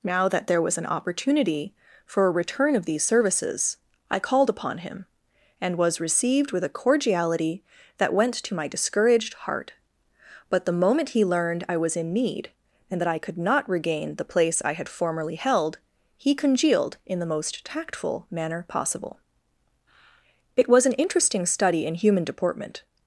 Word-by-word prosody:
Now 185 -1 +1
that 185 - -2
there 175 -2 +3
was 165 - 0
an 170 - -6
opportunity 180 - -1 0.3
for 195 -2 +2
a - - +3
return 265 +12 +1
of 200 -7 -1
these 155 -1 0
services, 225 -4 +2 0.3
I - - 0
called 270 0 +3
upon 220 - -3
him, 195 +2 -12 0.5
and 180 -2 -2
was 170 -2 +1
received 250 - +2
with 180 -1 -2
a - - -2
cordiality 175 - 0 0.3
that - - +1
went 230 +4 +3
to 205 - -5
my 155 -5 -3
discouraged 220 +8 +2
heart; - - -7 0.7
but 185 -1 0
the 180 - 0
moment 210 - +2
he 220 -3 +3
learned 175 0 -1
I 175 -2 -1
was 165 +1 -1
in 165 +1 -4
need, 240 +2 -2 0.4
and 175 -1 -3
that 175 - 0
I 165 -1 0
could 170 +2 -9
not 270 +11 +2
regain 160 - -3
the - - -5
place 165 -1 +2
I 145 - -1
had - - -8
formerly 160 -2 -4
held, 160 -6 0 0.4
he 285 0 +1
congealed 275 +2 +2
in 185 - -4
the 170 - -4
most 155 -1 -4
tactful 330 +10 -7
manner 165 0 -6
possible. - - -4 1.4
It 250 -1 +4
was 250 +2 +8
an 260 - +4
interesting 270 - +2
study 170 -5 +2
in 160 - -4
human 190 -1 +3
deportment. 175 +2 -5
180 Hz, 170 wpm, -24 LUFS, 165-240 Hz, 1.4 s, was